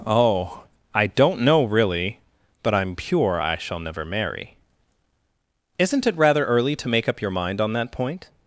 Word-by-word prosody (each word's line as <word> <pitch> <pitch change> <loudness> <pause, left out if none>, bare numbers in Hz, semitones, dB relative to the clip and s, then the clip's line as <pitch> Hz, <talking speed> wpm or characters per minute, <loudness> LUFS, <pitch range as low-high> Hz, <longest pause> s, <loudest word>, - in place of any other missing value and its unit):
Oh, 110 -5 +1 0.3
I 105 -1 +3
don't 135 - +3
know, 150 +3 +6
really. 105 -4 0 0.4
But 115 - 0
I'm 95 -2 -1
pure 90 - 0
I - - -1
shall 85 - -7
never 80 -1 -8
marry.'' 100 +6 -5 1.2
Isn't 245 +9 +1
it 225 -8 +1
rather 150 -2 +5
early 120 +4 +1
to - - -8
make 115 -1 +1
up - - -2
your 105 - -2
mind 95 +2 -4
on 110 0 0
that 120 +1 -3
point 130 +8 -6
110 Hz, 170 wpm, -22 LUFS, 95-135 Hz, 1.2 s, know